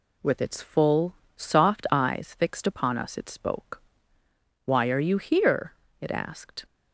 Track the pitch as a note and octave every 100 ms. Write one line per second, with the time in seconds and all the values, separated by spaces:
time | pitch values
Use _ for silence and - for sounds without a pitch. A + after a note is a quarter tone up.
0 | _ _ D3 C3 B2+ - - - D3+ D3+
1 | F3 - _ - - D#3 F3+ G#3+ - C#3+
2 | C3 - - - E3+ - G3 - B2+ A#2+
3 | - - - - - - _ - _ _
4 | _ _ _ _ _ _ - C3 A#2+ C3
5 | D#3+ G3 - F4 G4 C#3 - _ _ _
6 | - A1 - - - - - _ _